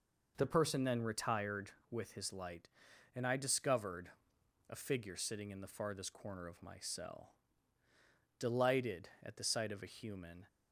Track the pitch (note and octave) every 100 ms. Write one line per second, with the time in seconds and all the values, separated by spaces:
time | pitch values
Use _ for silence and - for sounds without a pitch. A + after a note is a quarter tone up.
0 | _ _ _ - C3 E3 D3+ C#3 C3 A#2+
1 | A2+ A2 - A2 G#2 G2+ G2 - _ A#2
2 | G2+ - G2 G2 F2+ E2+ - _ - -
3 | - B2+ B2+ C#3 C3+ - D#3 B2 G#2 F2
4 | F2+ - _ _ _ _ - - - C3+
5 | G2+ F2 - G#2 G2+ G2 F#2+ - G#2 G2
6 | F#2+ - A2+ F#2 F2 E2+ F#2 F#2+ - -
7 | F2 - - _ _ _ _ _ _ _
8 | - _ _ _ B2 A#2+ B2+ C3+ A#2 F2
9 | - - - - G#2 A#2 G#2+ G2+ F#2 -
10 | A2+ G2 E2+ F2 F#2+ _ _